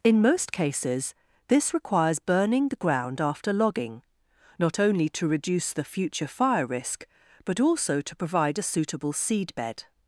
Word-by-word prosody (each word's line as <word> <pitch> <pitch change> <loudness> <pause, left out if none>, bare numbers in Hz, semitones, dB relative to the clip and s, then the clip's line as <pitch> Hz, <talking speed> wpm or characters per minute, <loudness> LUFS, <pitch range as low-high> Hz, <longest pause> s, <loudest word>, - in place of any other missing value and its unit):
In 225 -1 +7
most 270 +12 +4
cases 135 -5 -1 0.3
this 290 +6 +4
requires 165 - +2
burning 205 - +2
the 270 - -7
ground 130 -5 -1
after 150 +7 -1
logging, 160 - -1 0.6
not 170 +1 0
only 200 -6 +3
to 165 +2 -2
reduce 155 +3 0
the 155 - -3
future 165 -1 -4
fire 250 - +2
risk 125 0 -5 0.4
but 190 +4 -3
also 270 - +3
to 155 +4 -8
provide 165 -3 0
a 210 - -2
suitable 155 -3 -2
seedbed. 155 - -3
170 Hz, 150 wpm, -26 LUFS, 145-215 Hz, 0.6 s, In